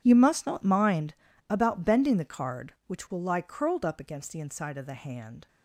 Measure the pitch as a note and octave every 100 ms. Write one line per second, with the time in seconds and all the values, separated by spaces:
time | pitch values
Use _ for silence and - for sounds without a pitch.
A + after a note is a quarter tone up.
0 | A#3+ A#3+ C4+ D#4+ - - G3 G3 G#3+ E3+
1 | D3+ - _ _ _ G#3 A#3 G#3 E3+ A3+
2 | C#4 G#3 D3 - B2+ B2 A#2 _ _ F#3
3 | - F3+ F3+ F3+ F3 - D4+ F4 E3 -
4 | C#3+ C#3+ - E3 D3 - D3+ C#3 C3+ C3+
5 | C#3 B2 A2+ A#2 - _